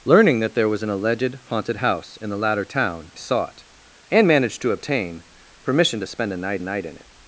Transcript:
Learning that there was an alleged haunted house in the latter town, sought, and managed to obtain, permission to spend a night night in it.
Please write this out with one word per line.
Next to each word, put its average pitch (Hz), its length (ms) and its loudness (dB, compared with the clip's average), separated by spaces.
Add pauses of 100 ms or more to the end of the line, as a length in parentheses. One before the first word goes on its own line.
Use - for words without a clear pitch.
Learning 156 360 6
that 110 160 -2
there 110 120 4
was 107 140 0
an 107 80 -4
alleged 113 560 -2
haunted 110 320 -4
house 101 460 -2
in 107 80 -8
the 101 80 -4
latter 107 260 0
town, 87 520 -4
sought, - 500 -4 (460)
and 208 160 6
managed 139 340 2
to 117 120 0
obtain, 90 500 -6 (400)
permission 135 380 0
to 98 60 -4
spend 107 260 -4
a 90 40 -4
night 92 260 -6
night 95 260 -6
in 76 120 -12
it. - 80 -20 (220)